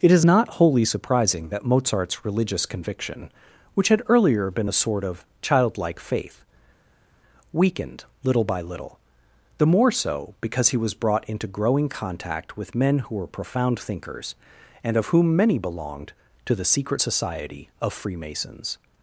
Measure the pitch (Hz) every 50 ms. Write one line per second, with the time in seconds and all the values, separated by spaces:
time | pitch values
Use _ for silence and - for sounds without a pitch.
0 | - 165 180 170 160 170 175 214 233 - - - 170 160 139 120 113 - - 98
1 | - - 127 123 113 95 - 82 80 80 98 104 - 120 123 131 131 - - 98
2 | 90 - - - - 107 101 113 117 107 101 85 - - - 90 85 - 98 -
3 | - - - - - - _ - - - - _ _ _ _ 202 190 - 220 208
4 | - - - 240 220 160 117 104 98 95 90 113 104 101 95 - - 113 107 101
5 | 92 92 90 - - _ _ _ - - 151 131 127 113 - 104 87 82 85 -
6 | - - 127 107 - - - _ _ _ _ _ _ _ _ _ _ _ _ _
7 | _ _ _ _ _ _ _ _ _ _ - 156 185 185 180 - 82 - - -
8 | - _ _ _ - 131 127 120 107 98 95 90 85 87 87 85 - - - _
9 | _ _ _ _ _ _ _ _ _ _ _ - 151 156 170 196 247 247 - -
10 | - 85 76 71 71 - - _ - 110 - 131 123 - - 117 113 107 - _
11 | 117 110 104 110 - - 110 104 - 95 95 104 104 117 135 143 151 139 - -
12 | 113 95 87 82 - 87 80 80 - - - 107 101 - - 117 135 139 143 143
13 | 117 - 113 101 90 80 - - 95 - - 123 123 127 123 - - - 101 85
14 | - - 67 - - - - _ _ - - - - - _ - - 117 110 113
15 | 107 - - 170 170 165 160 170 214 233 170 110 87 90 85 87 76 73 71 71
16 | 73 - - _ _ _ _ _ _ - 120 95 92 - - 143 135 - 143 135
17 | - 120 - - 117 90 82 78 76 73 76 71 71 _ _ _ - 104 - -
18 | - 107 90 85 80 76 76 - - - - - - - - _ _ _ _ _